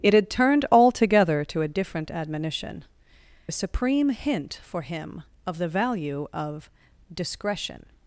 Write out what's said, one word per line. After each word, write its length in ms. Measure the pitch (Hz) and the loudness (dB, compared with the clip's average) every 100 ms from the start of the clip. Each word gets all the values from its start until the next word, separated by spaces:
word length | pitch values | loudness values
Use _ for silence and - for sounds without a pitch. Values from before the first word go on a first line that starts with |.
It 120 | 208 | 6
had 160 | 214 190 | 4 4
turned 360 | - 254 285 277 | 2 4 4 6
altogether 720 | 233 247 - 220 208 170 147 | 6 6 4 4 4 4 0
to 160 | 147 165 | -2 -4
a 60 | 156 | -2
different 420 | 185 190 165 156 | -4 -4 -6 -6
admonition; 760 | 170 156 151 156 - - - - _ _ _ _ _ - | -8 -6 -4 -4 -6 -10 -14 -18 _ _ _ _ _ -12
a 60 | |
supreme 580 | - 190 - 247 285 285 | -8 -4 -2 0 2 2
hint, 500 | 240 294 214 143 - | 0 -2 -2 -4 -14
for 180 | - 175 | -10 -10
him, 420 | 131 160 151 175 - _ - | -8 -8 -8 -14 -16 _ -8
of 120 | 165 | -4
the 100 | 175 | -2
value 600 | 175 247 220 147 139 147 | 0 0 -2 -4 -6 -6
of 360 | - 151 151 - _ _ _ _ | -6 -8 -10 -16 _ _ _ _
Discretion! 720 | 170 170 - 208 196 - 64 - _ | -8 -8 -4 -4 -4 -8 -12 -20 _